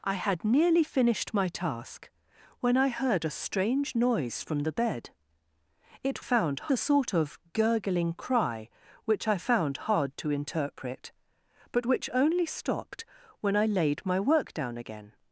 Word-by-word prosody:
I 195 - 0
had 180 -2 -1
nearly 325 +9 +5
finished 245 -6 +1
my 195 -3 +2
task 160 -9 -6 0.5
when 245 -2 +3
I 265 +1 +5
heard 235 -8 0
a 150 -4 -3
strange 255 +10 0
noise 230 - +1
from 150 -2 -2
the 155 +2 -1
bed. 230 - -2 0.9
It 270 0 -3
found 215 - 0
a 265 - +2
sort 285 -4 +3
of 160 -5 0
gurgling 200 -7 +1
cry 120 - -1 0.3
which 220 -1 0
I 210 - +4
found 180 - 0
hard 145 -11 +1
to 150 - -3
interpret, 145 -3 -4 0.6
but 240 0 0
which 255 +2 +1
only 320 +7 +3
stopped 455 - -5 0.4
when 205 -1 +2
I 210 +1 +4
laid 175 -6 0
my 185 0 +2
work 290 +9 +2
down 120 -6 -4
again. 110 -3 -11
205 Hz, 155 wpm, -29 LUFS, 150-245 Hz, 0.9 s, nearly